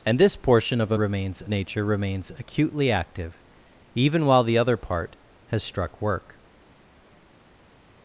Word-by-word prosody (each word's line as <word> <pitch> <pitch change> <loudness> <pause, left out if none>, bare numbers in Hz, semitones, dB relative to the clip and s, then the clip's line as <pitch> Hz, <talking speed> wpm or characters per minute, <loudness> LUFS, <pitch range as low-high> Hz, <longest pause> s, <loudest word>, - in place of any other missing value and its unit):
And 110 +3 +3
this 200 +5 +6
portion 120 -1 +3
of 110 0 -2
a 110 - +3
remains 100 -3 -2
nature 105 0 -3
remains 100 -4 -3
acutely 145 +1 0
active, 85 -4 -4 0.5
even 150 +6 +2
while 130 -2 +7
the 115 0 +2
other 120 -1 +3
part - - -6 0.3
has - - -2
struck - - -5
work. - - -4
110 Hz, 135 wpm, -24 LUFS, 100-125 Hz, 0.5 s, while